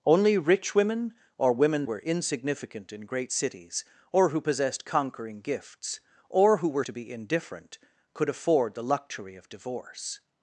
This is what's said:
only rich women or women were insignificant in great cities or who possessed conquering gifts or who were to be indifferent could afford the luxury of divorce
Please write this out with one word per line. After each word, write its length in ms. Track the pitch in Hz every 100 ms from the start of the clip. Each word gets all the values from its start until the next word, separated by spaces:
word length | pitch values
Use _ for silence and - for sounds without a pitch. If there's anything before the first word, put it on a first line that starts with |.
only 340 | - 175 208 202
rich 340 | 147 190 -
women 400 | 202 208 226 233 _ _ -
or 160 | 127
women 300 | 120 151 147 139
were 120 | 104
insignificant 920 | 156 170 - 135 135 139 120 110 98
in 180 | 104 104
great 220 | 127 127
cities 520 | - 131 95 85 - - _ _
or 180 | 185 180
who 100 | 151
possessed 460 | 151 131 135 - -
conquering 560 | 156 135 - 113 104
gifts 580 | 120 135 - - - - _ _ _
or 300 | 185 202 208
who 120 | 160
were 140 | 139
to 100 | 135
be 200 | 117 113
indifferent 680 | 120 107 165 - 87 82 - _ _ _
could 160 | - 147
afford 460 | - - 156 113 107
the 80 |
luxury 520 | 120 139 _ - 95 95
of 140 | _
divorce 720 | 104 127 123 - - - - _ _